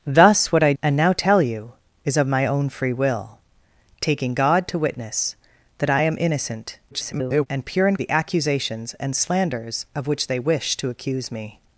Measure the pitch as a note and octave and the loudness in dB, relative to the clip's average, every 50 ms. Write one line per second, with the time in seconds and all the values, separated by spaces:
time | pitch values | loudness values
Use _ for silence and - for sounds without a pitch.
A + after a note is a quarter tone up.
0 | _ D3 C3+ D#3 F3 G#3 G#3+ - - - - D#3+ D#3+ D3 C#3+ - - D3+ C#3 C#3+ | _ 4 8 8 8 8 8 4 0 2 2 4 4 4 2 2 2 0 2 4
1 | D#3 F3+ F#3 - - F#3 G3+ G3 D3+ A#2+ A2+ G#2+ G#2+ A#2 - _ _ _ _ _ | 2 2 2 2 2 4 4 4 4 0 -2 -6 -10 -14 -20 _ _ _ _ _
2 | _ C#3+ B2+ D3+ C#3 C3+ C#3 C3 C3+ A2 C#3 C#3+ C#3+ C#3 - - C3+ B2+ A#2+ B2 | _ -2 0 0 0 2 2 0 2 2 0 0 -2 -2 -2 -4 -4 -2 0 0
3 | C3+ C3+ B2 G#2 G2 G#2 - _ _ _ _ _ _ _ _ _ _ _ _ _ | 0 0 0 -2 -6 -12 -18 _ _ _ _ _ _ _ _ _ _ _ _ _
4 | - E3 D3 - C3+ B2+ B2 C#3 C3+ C#3+ E3 F#3 F3+ - - E3+ D#3 - - B2+ | -2 -2 0 0 -2 -2 0 0 2 2 2 2 0 -2 -4 -2 -2 -2 -4 -6
5 | A#2 G#2+ - - - - - _ _ _ _ _ _ _ _ - - C#3 C#3 C#3+ | -12 -8 -6 -6 -6 -6 -8 _ _ _ _ _ _ _ _ -4 0 0 2 2
6 | D#3 D#3+ D#3 - E3+ E3 D#3 C3+ - - A#2 A2 A2+ - - _ _ _ - - | 2 0 0 0 0 0 0 -2 -4 -6 -10 -10 -10 -16 -18 _ _ _ -12 -10
7 | - - - D3+ C3 B2+ C3 D3+ C#3+ _ C#3 C3+ - - - F#3 F#3+ G3 G3+ - | -10 -6 -6 -4 -4 0 0 0 0 _ -4 -8 -6 -4 0 2 2 2 2 0
8 | - - C#3+ D#3 D#3 - - E3+ C#3 D3 C#3+ C3+ - - A2+ A2+ A2+ A#2 - _ | -2 -2 -2 -2 -2 0 -2 0 0 0 -2 -2 -2 -6 -6 -8 -8 -12 -10 _
9 | C3 C3+ C3 - - - F3 F#3 F#3+ E3 C3+ A#2 A2+ A2+ - - - _ _ C#3+ | -6 -4 -4 -4 -2 0 0 0 0 0 -2 -4 -6 -8 -10 -10 -10 _ _ -6
10 | B2+ D3 D3+ D3 - - C3 B2+ A#2+ D3+ E3 C3 - - - - - B2+ A#2+ - | -2 -2 -2 -2 -2 -4 -4 -2 0 0 0 0 0 -4 -6 -4 -4 -6 -6 -4
11 | - C3+ C3 C3 B2 - B2 A2+ G#2+ G#2+ - _ _ _ _ | -6 -4 -4 -4 -6 -6 -8 -8 -10 -10 -14 _ _ _ _